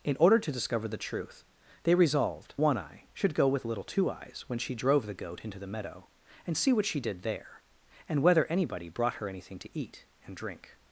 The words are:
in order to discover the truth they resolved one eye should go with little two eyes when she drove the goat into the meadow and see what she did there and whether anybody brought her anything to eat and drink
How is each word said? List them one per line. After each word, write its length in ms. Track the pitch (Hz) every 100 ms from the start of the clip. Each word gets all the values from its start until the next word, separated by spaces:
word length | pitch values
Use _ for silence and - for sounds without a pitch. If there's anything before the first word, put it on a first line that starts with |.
in 140 | - 131
order 220 | 170 220
to 120 | -
discover 360 | 127 - 120 107
the 100 | 107
truth 480 | - 107 - - _ _ _ -
they 100 | -
resolved 600 | 175 160 143 104 80 - -
one 200 | 151 113
eye 300 | 73 - -
should 200 | - 190
go 140 | 151 139
with 180 | 135
little 200 | 117 107
two 260 | - - 165
eyes 320 | 80 - - -
when 100 | 120
she 160 | -
drove 320 | 123 127 143 107
the 80 |
goat 300 | 98 90 87
into 140 | 110 92
the 100 | 95
meadow 400 | 110 87 82 - _ _ -
and 120 | - 160
see 160 | -
what 120 | 226
she 140 | 196 147
did 240 | 117 92
there 400 | 110 95 - - _ _ _ - -
and 140 | 151
whether 220 | 156 165 123
anybody 420 | 175 143 92 85
brought 260 | 101 120
her 140 | - 101
anything 320 | 92 - 92
to 80 | -
eat 320 | 160 113 - - _
and 100 | -
drink 440 | 92 107 85 - - _